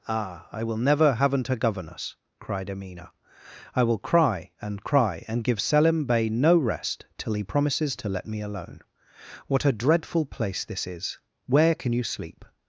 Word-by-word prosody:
"Ah, 105 -5 -4
I 110 - -5
will 115 -1 -2
never 145 +3 +4
haven't 135 +1 +1
a 130 - +2
governess!" 105 -8 -3 0.2
cried 95 0 -5
Amina. 95 -3 -10 0.6
"I 125 - +4
will 115 -1 +2
cry, 110 - +2
and 105 -1 -6
cry, 115 - +2
and 115 +1 -2
give 120 -2 0
Selim 155 +6 +4
Bey 115 -3 +2
no 145 +11 +5
rest 130 -9 -2
till 110 - -3
he 105 0 -2
promises 145 +5 0
to 105 - -5
let 95 -2 -4
me 110 -1 -5
alone. 105 -4 -8 0.7
What 135 +1 +1
a 140 - +6
dreadful 155 +6 +1
place 115 -8 -3
this 95 - -5
is! 90 +1 -6 0.3
Where 155 +5 +5
can 120 -3 -2
you 120 0 0
sleep?" - - -7
115 Hz, 175 wpm, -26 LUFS, 105-140 Hz, 0.7 s, a